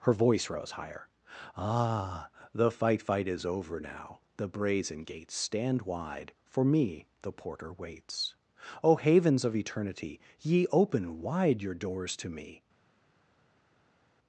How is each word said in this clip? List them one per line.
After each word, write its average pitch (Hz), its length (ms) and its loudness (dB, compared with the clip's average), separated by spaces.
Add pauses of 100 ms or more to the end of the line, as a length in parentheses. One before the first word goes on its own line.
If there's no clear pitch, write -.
Her 123 120 4
voice 110 360 4
rose 78 220 -8
higher:' - 380 -12 (480)
Ah! 104 720 -2 (260)
the 113 160 4
fight 113 320 2
fight 101 240 0
Is 90 180 -4
over 87 340 -4
now: - 420 -14 (160)
the 104 100 -4
brazen 98 560 -2
gates - 320 -12
Stand 120 480 -2
wide: 78 480 -8 (120)
for - 220 0
me 131 400 2 (160)
the 98 100 -6
porter 82 400 -10
waits. 85 640 -10 (500)
O 160 120 8
Havens 156 500 6
of 113 100 0
Eternity, 98 640 -4 (200)
Ye 175 320 2
open 98 500 2
wide 139 400 0
your 95 140 -4
doors 92 420 -6
to - 120 -8
me. 78 340 -12 (1700)